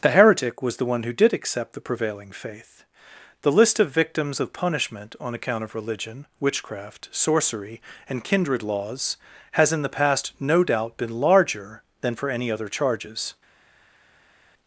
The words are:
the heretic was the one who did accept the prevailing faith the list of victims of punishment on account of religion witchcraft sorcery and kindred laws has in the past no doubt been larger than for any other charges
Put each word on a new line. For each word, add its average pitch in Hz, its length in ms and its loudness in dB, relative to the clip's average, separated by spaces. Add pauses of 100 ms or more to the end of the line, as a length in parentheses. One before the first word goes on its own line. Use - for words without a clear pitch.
the 147 80 4
heretic 151 540 6
was 120 140 -2
the 127 80 -2
one 120 180 0
who 120 100 -4
did 208 180 6
accept - 420 -4
the - 80 -12
prevailing 104 500 -6
faith - 520 -14 (600)
the 147 80 4
list 214 280 6
of 165 120 2
victims 147 480 0
of 127 120 -2
punishment 123 680 -4
on 120 160 -6
account 117 280 -4
of 107 120 -10
religion 113 500 -8 (140)
witchcraft 107 720 -6
sorcery 113 680 -2 (280)
and 127 140 -6
kindred 147 400 0
laws 104 540 -4 (360)
has 156 180 4
in 156 120 -2
the 139 60 -4
past 143 500 0
no 156 240 2
doubt 117 340 -2
been 113 240 -4
larger 131 600 2 (180)
than 120 140 0
for 139 160 -4
any 120 200 -2
other 110 160 -4
charges 113 680 -4 (1300)